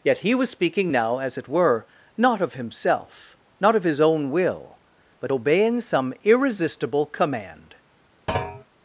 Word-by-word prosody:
Yet - - +2
he 255 - +1
was 255 -2 +2
speaking 180 -1 -1
now, 120 0 0
as 135 0 -3
it 125 - -10
were, 155 - +2 0.3
not 235 -4 +2
of 165 -8 -2
himself, 115 -4 -3 0.2
not 215 +3 +5
of 210 - +1
his 155 -4 0
own 155 -3 +3
will, 180 +5 -3 0.4
but - - -5
obeying 195 - +2
some 135 - +1
irresistible 205 - +2
command. 150 - -5
165 Hz, 145 wpm, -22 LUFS, 135-220 Hz, 0.4 s, not